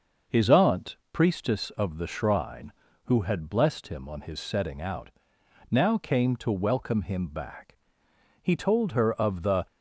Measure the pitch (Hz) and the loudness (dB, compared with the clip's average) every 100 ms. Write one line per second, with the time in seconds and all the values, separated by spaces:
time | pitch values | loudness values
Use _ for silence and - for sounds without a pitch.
0 | _ _ _ 117 104 160 180 90 - - | _ _ _ 0 6 6 6 2 -6 -20
1 | _ - 175 - - 104 - - 101 80 | _ 2 2 2 -2 -2 -4 -4 -4 -2
2 | 85 - 107 101 - 62 - _ _ _ | -6 -2 2 2 0 -10 -16 _ _ _
3 | - 123 92 98 78 104 151 - - 73 | 0 0 2 -4 -2 2 2 0 -10 -10
4 | 67 76 - 78 - 101 90 71 87 92 | -8 -10 -10 -12 -4 -4 -4 -6 -6 -6
5 | - _ _ _ _ _ - 120 185 226 | -10 _ _ _ _ _ 0 2 2 0
6 | - 127 123 123 - 98 101 127 - 110 | 0 2 2 0 -2 0 0 0 0 -2
7 | 90 92 85 78 69 - - _ _ _ | 0 -4 -4 -6 -10 -12 -20 _ _ _
8 | _ _ _ _ - 170 - 226 208 113 | _ _ _ _ -2 -2 0 0 0 0
9 | 113 - 107 90 98 92 - _ | 0 2 -2 0 0 0 -2 _